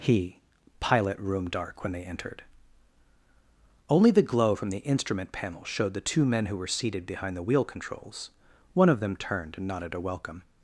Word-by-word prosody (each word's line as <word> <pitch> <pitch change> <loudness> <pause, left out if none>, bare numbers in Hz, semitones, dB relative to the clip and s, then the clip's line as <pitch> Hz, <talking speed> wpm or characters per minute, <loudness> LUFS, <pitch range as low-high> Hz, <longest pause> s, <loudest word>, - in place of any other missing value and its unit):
he 95 -8 +1 0.4
pilot 100 -6 +2
room 95 -3 -3
dark 85 0 -6
when 100 - -3
they 90 - -7
entered. 90 -2 -10 1.5
Only 175 +11 +8
the 210 -3 +7
glow 115 - +3
from 100 - -5
the 95 - -3
instrument 120 -9 -2
panel - - -8
showed 100 - -1
the 100 - -4
two 155 - +2
men 115 -5 +2
who 100 0 -5
were 90 -1 -7
seated 95 -1 -2
behind 95 0 -6
the 85 - -7
wheel - - +3
controls. - - -10 0.4
One 185 +1 +8
of 150 -10 +5
them 100 -3 -3
turned 90 -5 -5
and 95 - -6
nodded 90 -3 -6
a 90 - -5
welcome. 90 -1 -7
95 Hz, 185 wpm, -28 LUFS, 90-115 Hz, 1.5 s, Only